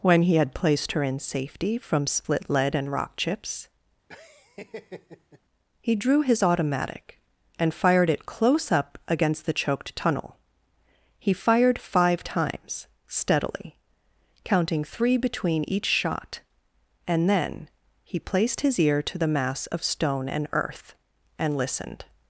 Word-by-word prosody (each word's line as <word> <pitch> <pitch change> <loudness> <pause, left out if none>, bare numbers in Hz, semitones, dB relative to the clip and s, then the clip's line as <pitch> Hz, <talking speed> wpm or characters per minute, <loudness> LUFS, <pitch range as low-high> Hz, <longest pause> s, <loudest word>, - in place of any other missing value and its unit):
When 175 -2 +6
he 175 -1 +4
had 150 -5 +2
placed 150 -6 +1
her 150 - 0
in 135 -1 -2
safety 150 - -3
from 150 -11 -1
split 150 - -1
lead 140 -1 +2
and 140 -2 -2
rock 140 - -3
chips, - - -4 2.1
he 230 -2 +1
drew 270 +8 +3
his 240 -7 +3
automatic 160 -6 -1 0.4
and 165 -1 +1
fired 180 -2 +4
it 155 - -1
close 265 +8 +2
up 140 0 +1
against 155 -2 0
the 160 - 0
choked 140 -2 -2
tunnel. - - -2 0.8
He 195 - +1
fired 240 +5 +4
five 175 -2 +2
times, - - -4 0.2
steadily, - - -1 0.7
counting 170 -6 +1
three 235 +11 +1
between 175 -11 -1
each 200 +1 -2
shot, - - 0 0.7
and 170 +1 +2
then 175 -5 -1 0.3
he 175 - -5
placed 220 +9 0
his 275 -8 +2
ear 145 -2 +3
to 180 - -5
the 165 -2 +1
mass 135 -3 -1
of 170 - -5
stone 135 -4 0
and 150 +2 -3
earth - - -4 0.4
and 155 -2 -1
listened. 130 -1 -4
165 Hz, 135 wpm, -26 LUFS, 145-200 Hz, 2.1 s, When